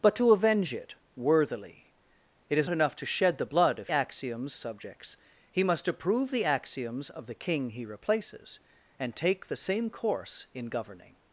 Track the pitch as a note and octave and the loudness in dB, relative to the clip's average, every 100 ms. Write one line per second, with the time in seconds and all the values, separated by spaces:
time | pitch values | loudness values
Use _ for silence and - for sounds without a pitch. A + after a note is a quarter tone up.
0 | G#3 G3+ A#3+ G#3 A3 G#3+ E3 A2+ - - | 6 6 6 8 6 4 0 -4 -10 -18
1 | _ - B2 D#3+ D3 A2 F#2+ - _ _ | _ -4 4 4 4 -2 -10 -20 _ _
2 | _ _ _ _ _ D3 D3+ E3 D3+ - | _ _ _ _ _ 0 2 2 0 0
3 | B2+ - F#3 C#3 B2 D3+ E3+ G#2+ G2+ D3+ | -4 2 2 2 0 4 4 2 -2 -2
4 | C3 - C3 A#2 C#3 - A#2+ G#2 G2+ - | -2 -4 -6 -6 -4 -4 -4 -8 -14 -10
5 | - - _ _ _ F#3 F#3+ E3 - - | -8 -8 _ _ _ 0 2 2 0 -2
6 | F3 A#3 C4+ C4 F3 C#3 - - A#2 B2 | 0 0 0 -2 0 0 -2 -6 -6 -6
7 | C#3+ - A#2 A2+ - D#3 B2 A2 A2 G#2+ | -8 -10 -12 -8 -2 -2 -2 -8 -12 -8
8 | - A3 - - - - _ _ _ _ | -2 0 -2 -6 -8 -8 _ _ _ _
9 | B2 - F3 F#3+ - C3+ - G3+ A3+ - | -6 0 0 -2 -4 -2 0 0 -4 -4
10 | A3+ A#2 F2+ - - C3 A#2+ A#2 G#2 F#2 | -2 -2 -4 -8 -8 -10 -6 -6 -6 -16
11 | F#2+ _ _ | -20 _ _